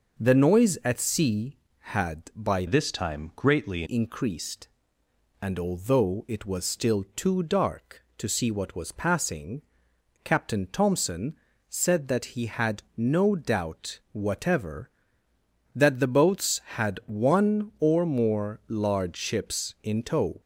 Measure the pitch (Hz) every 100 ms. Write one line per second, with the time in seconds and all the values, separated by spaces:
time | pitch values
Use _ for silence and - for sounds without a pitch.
0 | _ _ 113 131 143 214 233 160 127 120
1 | - - 143 104 120 - _ _ - 107
2 | 87 78 - - 107 95 90 131 151 -
3 | 85 73 78 - 131 147 - 87 80 120
4 | 113 - 131 80 - - - _ _ _
5 | _ _ _ _ 98 90 87 87 98 135
6 | 95 98 - 110 101 92 - - 120 104
7 | 98 - 190 185 160 196 120 - _ -
8 | _ - 110 - 117 104 92 90 82 -
9 | 165 175 - 80 76 131 _ _ _ _
10 | _ _ - 160 - 107 92 - 208 185
11 | - 85 120 - _ _ _ - - 175
12 | 135 123 - 123 117 - 113 104 _ -
13 | 117 165 202 196 - 107 82 80 - -
14 | _ 107 101 95 175 175 90 71 - _
15 | _ _ _ _ _ _ _ 120 147 127
16 | 131 135 165 196 - - - - 107 95
17 | - 104 127 180 208 214 208 _ 156 165
18 | 175 131 113 104 104 113 _ 110 104 98
19 | 92 - - 107 - - - - 110 107
20 | - 160 92 -